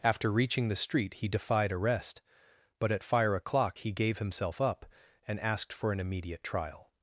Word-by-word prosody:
After 115 -1 +3
reaching 120 +2 +3
the 105 - 0
street 105 0 +1
he 110 - -3
defied 105 +1 +1
arrest, 110 +4 0 0.6
but 110 -1 +1
at 105 - 0
fire 110 -4 +4
o'clock 130 +7 +1
he 110 - -4
gave 110 +1 0
himself 100 0 -1
up 130 -7 +1 0.4
and 105 -1 -3
asked 110 -1 0
for 110 - -1
an 100 - -2
immediate 90 -2 -5
trial. - - -5
110 Hz, 180 wpm, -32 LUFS, 95-115 Hz, 0.6 s, fire